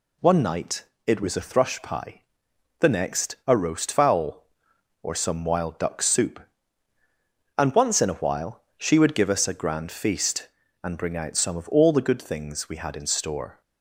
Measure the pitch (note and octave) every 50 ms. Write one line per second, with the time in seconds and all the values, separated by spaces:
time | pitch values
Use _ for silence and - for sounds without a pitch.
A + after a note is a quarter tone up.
0 | _ _ _ _ - E3+ F#3 E3+ A#2+ F2 E2 F2 C#2+ - - - - _ _ _
1 | _ - A2+ G2+ G2+ F2+ - F#2 - - - B2+ B2+ - - - - - - B1+
2 | - - - _ _ _ _ _ _ _ _ _ _ _ _ _ - D#3+ A2+ F2+
3 | F#2 - - - - - - _ _ - B2+ G#2+ F2 E2 D#2+ - - - - -
4 | D3 C#3 G#2+ E2+ D#2 D2 - - _ _ _ _ _ _ _ _ _ _ _ _
5 | - - E2+ - - F#2 E2+ E2 E2 E2 E2+ E2+ E2+ D#2+ D#2 _ - - - -
6 | - - - - A2 - - - - _ _ _ _ _ _ _ _ _ _ _
7 | _ _ _ _ _ _ _ _ _ _ _ - C#3 C3+ - - C4 B3 G#3 -
8 | A#2 F#2+ E2+ - D#2+ C#2+ C#2+ D2 D#2+ G2 C3 _ _ _ _ _ - - D#3 D#3+
9 | D#3 C#3+ - - G2+ F#2 G2 - - G2 F2+ - - D#2+ D#2 D#2 D#2+ E2+ - -
10 | - A2 F#2 E2 - - - - - _ _ _ _ _ _ _ - F2+ F2 E2+
11 | F2+ F2 E2+ E2 D#2+ D2+ - - - G2 F2 E2+ E2 - - D3 D#3 E3 D3+ C3+
12 | B2 - B2 B2+ - - D#2+ D#2 D2+ D2 D2 - - _ D#2+ D#2 - D#2 C#2+ D#2
13 | D2 - - - - D#2+ D2+ C#2 B1 - - _ _ _ _ _